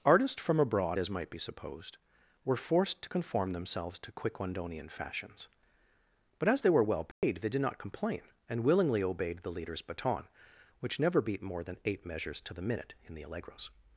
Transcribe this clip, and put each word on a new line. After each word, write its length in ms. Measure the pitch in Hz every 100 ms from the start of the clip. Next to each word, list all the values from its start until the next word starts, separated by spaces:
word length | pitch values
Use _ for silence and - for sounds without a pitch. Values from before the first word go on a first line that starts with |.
Artists 380 | 139 180 262 -
from 180 | - 160
abroad, 400 | 135 104 87 90
as 140 | 90
might 220 | 95 80
be 80 | 82
supposed, 580 | - - 78 71 - - _ _ _ _ 127
were 100 | 127
forced 460 | - 165 190 -
to 80 | -
conform 440 | 180 - 110 95
themselves 440 | 87 90 - 87 90
to 140 | -
Quiquendonian 800 | - 113 - 92 92 87 80 71
fashions; 580 | - 71 - - - - _ _ _ _ _ _ _ _ _
but 100 | 170
as 140 | 269
they 80 | 190
were 140 | 156
well 200 | 104 85
paid, 340 | 82 - 156 90
they 120 | 107
did 120 | 135
not 180 | 131 -
complain, 420 | 101 - 220 175 - _ -
and 160 | 117
willingly 380 | 117 185 165 110
obeyed 380 | 92 92 87 85
the 120 | 92
leader's 300 | 87 82 80
baton, 460 | - 85 131 101 - _ - - - _
which 180 | 123 -
never 200 | 160 175
beat 220 | 107 101
more 220 | 98 87
than 160 | 85 90
eight 220 | - 98 87
measures 360 | 80 80 73
to 120 | -
the 80 | -
minute 320 | 95 113 - - -
in 100 | 80
the 80 |
allegros. 480 | 73 82 - - - - _